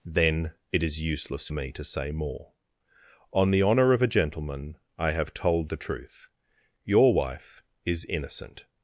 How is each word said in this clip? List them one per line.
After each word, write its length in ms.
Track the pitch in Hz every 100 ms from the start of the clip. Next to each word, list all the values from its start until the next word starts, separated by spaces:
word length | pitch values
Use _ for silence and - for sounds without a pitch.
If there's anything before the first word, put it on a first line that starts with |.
"Then 500 | 87 82 82 80 82 _ _
it 100 | 87
is 200 | 82 78
useless 480 | 78 76 - 69 -
me 220 | 76 67
to 120 | -
say 280 | 73 - 69
more. 400 | 78 73 65 - _ _ _ _ _ _ _ _
On 160 | 95 95
the 140 | 95
honour 280 | 98 123 131
of 120 | 123
a 100 | 123
gentleman, 640 | 107 78 80 76 69 71 78 _ -
I 120 | 80
have 220 | 80 78
told 380 | - 90 85 78
the 100 | 80
truth. 480 | - 67 - - - _ _ _ _ _
Your 300 | - 101 131
wife 480 | 87 67 64 - - _ _ -
is 180 | 85
innocent." 640 | 80 80 71 - - - _ _